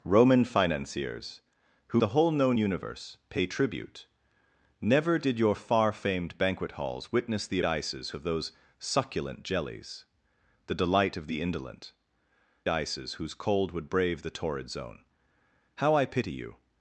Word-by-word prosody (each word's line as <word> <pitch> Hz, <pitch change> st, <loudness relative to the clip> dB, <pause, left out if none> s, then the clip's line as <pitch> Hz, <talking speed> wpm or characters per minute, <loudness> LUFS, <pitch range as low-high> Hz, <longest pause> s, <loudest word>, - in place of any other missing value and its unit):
Roman 120 Hz, +7 st, +8 dB
financiers, 85 Hz, -11 st, -1 dB, 0.5 s
who 115 Hz, +1 st, +4 dB
the 115 Hz, -2 st, +4 dB
whole 155 Hz, +6 st, +5 dB
known 130 Hz, -5 st, +4 dB
universe 100 Hz, -6 st, -3 dB
pay 90 Hz, -, 0 dB
tribute, 135 Hz, +8 st, -3 dB, 0.7 s
never 165 Hz, +4 st, +4 dB
did 135 Hz, -7 st, 0 dB
your 105 Hz, -3 st, +4 dB
far 110 Hz, -2 st, +3 dB
famed 95 Hz, -5 st, -3 dB
banquet 95 Hz, -2 st, 0 dB
halls 65 Hz, -, -7 dB
witness 115 Hz, -3 st, 0 dB
the 95 Hz, -2 st, -1 dB
ices 75 Hz, -5 st, -2 dB
of 80 Hz, -, -9 dB
those 80 Hz, -2 st, -3 dB, 0.3 s
succulent 70 Hz, -3 st, -2 dB
jellies, -, -, -5 dB, 0.6 s
the -, -, -2 dB
delight 95 Hz, +1 st, +3 dB
of 80 Hz, -4 st, -9 dB
the 75 Hz, -, -3 dB
indolent, 85 Hz, -8 st, -6 dB, 0.8 s
ices 65 Hz, -, -2 dB
whose 80 Hz, -1 st, -8 dB
cold 100 Hz, -4 st, 0 dB
would 85 Hz, -4 st, -7 dB
brave 90 Hz, -3 st, +1 dB
the -, -, -6 dB
torrid 65 Hz, -3 st, -5 dB
zone. -, -, -9 dB, 0.7 s
How 150 Hz, +2 st, +4 dB
I 140 Hz, -3 st, +5 dB
pity 125 Hz, -1 st, -2 dB
you! 65 Hz, -3 st, -10 dB
95 Hz, 145 wpm, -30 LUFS, 80-115 Hz, 0.8 s, Roman